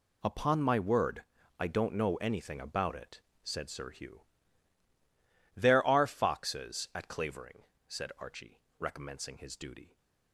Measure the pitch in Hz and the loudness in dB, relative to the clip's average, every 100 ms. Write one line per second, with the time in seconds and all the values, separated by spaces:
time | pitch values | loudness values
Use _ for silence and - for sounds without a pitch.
0 | _ _ 107 - 147 156 135 120 92 117 | _ _ -4 0 2 4 4 4 4 4
1 | 71 - - _ _ - 87 104 113 98 | 4 -2 -16 _ _ -6 0 2 2 2
2 | 107 85 113 101 - 71 67 98 90 73 | 0 2 0 -2 -4 -10 -4 0 0 -2
3 | - - _ _ - - 73 - 64 - | -12 -20 _ _ -8 -6 -6 -8 -10 -10
4 | 64 - _ _ _ _ _ _ _ _ | -16 -16 _ _ _ _ _ _ _ _
5 | _ _ _ _ _ - 120 131 127 139 | _ _ _ _ _ 2 6 6 6 4
6 | 143 - 92 73 - 69 60 - - - | 4 2 0 0 -6 -6 -8 -8 -6 -8
7 | - - 78 65 62 - _ _ _ - | -8 -4 -4 -4 -16 -20 _ _ _ -8
8 | - - - - 57 _ _ _ 76 - | -8 -8 -12 -12 -16 _ _ _ -6 -6
9 | 69 69 - 67 71 - 69 60 - _ | -10 -8 -10 -10 -14 -12 -12 -14 -20 _
10 | _ _ _ | _ _ _